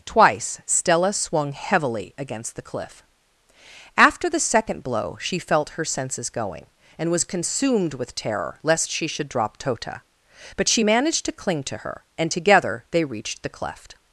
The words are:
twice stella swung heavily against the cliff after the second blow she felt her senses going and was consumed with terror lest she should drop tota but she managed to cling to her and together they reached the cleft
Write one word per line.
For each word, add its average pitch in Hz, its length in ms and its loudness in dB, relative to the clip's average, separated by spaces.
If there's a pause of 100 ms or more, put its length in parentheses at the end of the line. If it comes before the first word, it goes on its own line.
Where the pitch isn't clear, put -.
twice 139 600 2
stella 180 480 2
swung 147 400 -2
heavily 120 640 -2
against 120 380 -10
the 127 60 -10
cliff - 420 -10 (960)
after 302 320 6
the 320 100 0
second - 440 0
blow 107 360 -4
she - 200 -4
felt 156 380 0
her 160 80 -4
senses 131 440 -6
going 90 360 -6 (320)
and 165 140 0
was 170 120 2
consumed 190 680 0
with 127 220 -8
terror 95 480 -4
lest 160 260 2
she - 180 -4
should 147 220 -6
drop 110 280 -2
tota - 460 -6 (520)
but 190 120 0
she - 160 2
managed 233 440 2
to 311 80 -4
cling 160 320 -4
to - 140 -8
her - 260 -10 (140)
and 160 120 0
together 160 600 4
they 170 140 2
reached 113 380 -8
the - 80 -6
cleft - 460 -12 (160)